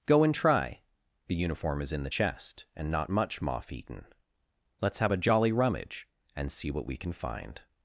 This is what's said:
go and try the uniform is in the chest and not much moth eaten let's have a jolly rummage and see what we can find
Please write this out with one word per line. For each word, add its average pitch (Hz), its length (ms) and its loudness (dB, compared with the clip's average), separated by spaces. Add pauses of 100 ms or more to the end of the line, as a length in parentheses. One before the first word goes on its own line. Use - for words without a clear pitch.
go 151 180 8
and 156 100 6
try 113 480 2 (460)
the 92 80 -2
uniform 80 460 -2
is 69 100 -2
in 73 120 -2
the 69 60 -4
chest - 580 -2 (100)
and 78 140 -6
not 78 220 -2
much 101 320 -2
moth 65 320 -4
eaten - 320 -14 (760)
let's 101 180 0
have 104 140 2
a 95 60 2
jolly 110 340 4
rummage 113 560 -2 (280)
and 69 160 -2
see - 180 0
what 69 160 -4
we 64 120 -6
can 87 160 -6
find - 480 -8 (220)